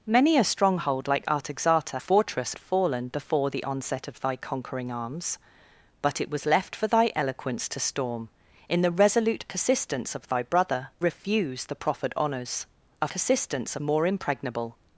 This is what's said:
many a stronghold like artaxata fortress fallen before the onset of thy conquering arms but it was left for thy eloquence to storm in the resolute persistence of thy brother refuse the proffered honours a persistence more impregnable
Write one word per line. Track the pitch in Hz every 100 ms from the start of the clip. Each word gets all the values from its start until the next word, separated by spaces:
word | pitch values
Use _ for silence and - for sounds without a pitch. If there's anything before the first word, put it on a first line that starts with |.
many | - 233 294
a | 311
stronghold | 214 - 196 180 143 131 131
like | 139 -
artaxata | 151 - 135 165 165 - 131
fortress | - 196 214 - 120 -
fallen | - 185 180 123 123
before | 143 - 151 139
the | 135
onset | 135 135 - 131 -
of | -
thy | 131
conquering | 131 - 135 123 127 123
arms | 120 117 156 - - _ _ - _ _ _
but | 147 -
it | -
was | 147 151
left | 170 -
for | - 214
thy | 226 233
eloquence | - 135 131 131 117 -
to | 131
storm | - - 127 117 113 _ _ - -
in | 175
the | 175
resolute | 170 202 233 220 208 -
persistence | 185 - - - 131 -
of | 127 -
thy | 123
brother | 123 175 185 127 135 _
refuse | 170 - 190 220 156 127
the | -
proffered | 143 - 139 131
honours | - 151 131 123 - - _ _ _
a | 151
persistence | 175 - 254 - 135 113 131
more | 147 151 170
impregnable | 196 - 135 131 117 117 - _